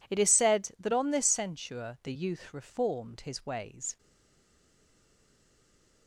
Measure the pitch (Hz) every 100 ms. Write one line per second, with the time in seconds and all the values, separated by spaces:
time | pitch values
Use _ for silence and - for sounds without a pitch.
0 | - 196 202 - 226 214 196 - 214 240
1 | 277 294 - - 202 156 - 123 117 123
2 | - 131 185 175 - 143 - - 240 131
3 | 113 117 - 127 - 123 104 - - -
4 | _ _ _ _ _ _ _ _ _ _
5 | _ _ _ _ _ _ _ _ _ _